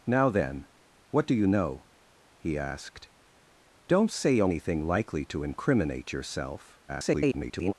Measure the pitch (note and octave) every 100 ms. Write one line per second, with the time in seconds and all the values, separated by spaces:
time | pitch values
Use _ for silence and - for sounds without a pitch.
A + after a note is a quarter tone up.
0 | - B2+ C3+ G2 C2+ C#2 - _ _ _
1 | _ C#3+ D3+ B2 G2 G2+ E2 C2+ - _
2 | _ _ _ _ E2+ D2 C#2 C#2 - -
3 | - _ _ _ _ _ _ _ - F3+
4 | A3 - D#3 B2 F#2+ E2 - D#2+ D#2+ F2+
5 | A2+ D#2+ C#2 D#2 C#2+ C2+ - B2 D2+ C2
6 | - C#2 - - C#2 D2 - - - C2+
7 | - D3+ C#3+ - C#3+ - E2+